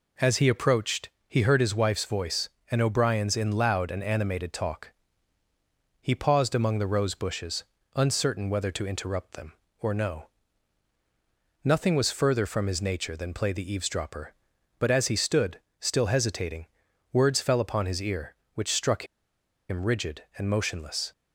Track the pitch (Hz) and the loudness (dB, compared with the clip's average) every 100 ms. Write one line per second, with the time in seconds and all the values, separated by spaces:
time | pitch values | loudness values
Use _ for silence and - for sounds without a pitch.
0 | _ - 127 120 135 117 139 120 107 - | _ 0 2 4 4 4 4 2 2 -6
1 | - _ _ 139 107 139 120 104 110 107 | -8 _ _ 2 4 4 4 2 2 0
2 | - 101 87 - - _ _ 117 117 107 | -2 -4 -2 -4 -6 _ _ 0 2 4
3 | 117 110 101 113 107 104 117 95 90 98 | 2 2 0 0 0 2 2 2 0 -4
4 | 98 110 101 92 87 - 87 76 - _ | -2 0 0 -2 -4 -4 -4 -4 -14 _
5 | _ _ _ _ _ _ _ _ _ _ | _ _ _ _ _ _ _ _ _ _
6 | - 123 - 143 127 123 113 107 98 104 | -4 0 2 2 2 0 0 0 0 0
7 | 101 - 95 - 85 - - _ _ - | 0 -4 -6 -6 -8 -10 -10 _ _ 0
8 | 139 - 139 110 98 101 98 - 98 95 | 0 2 -2 -2 -2 0 -2 -4 -6 -4
9 | 95 95 _ - 78 _ _ _ 110 104 | -4 -6 _ -16 -16 _ _ _ -2 0
10 | 104 78 - _ _ _ _ _ _ _ | -2 -4 -14 _ _ _ _ _ _ _
11 | _ _ _ _ _ _ 135 156 190 156 | _ _ _ _ _ _ 0 2 4 2
12 | 120 - 139 123 101 110 98 90 98 92 | 0 2 2 2 0 -2 -2 -2 -2 -2
13 | - 82 90 87 104 95 90 98 - 90 | -6 -6 -8 -2 -2 -2 -4 -6 -4 -4
14 | 76 78 73 _ _ _ _ _ 117 127 | -6 -10 -14 _ _ _ _ _ 2 2
15 | - 110 - 156 98 - _ _ - 135 | 2 -2 2 2 0 -4 _ _ -2 0
16 | 110 127 113 - 87 80 82 _ _ _ | 2 2 0 -2 -6 -6 -14 _ _ _
17 | _ 123 139 131 - 127 110 107 92 90 | _ 2 4 2 2 2 2 0 0 -2
18 | 101 90 76 _ _ - 104 - - 117 | -2 -4 -6 _ _ -6 -2 0 0 0
19 | - _ _ _ _ _ - 90 95 117 | -4 _ _ _ _ _ -8 -4 0 -2
20 | 80 76 - - 101 107 - 87 78 - | -4 -8 -16 -6 0 0 -2 -6 -8 -8
21 | - _ _ | -8 _ _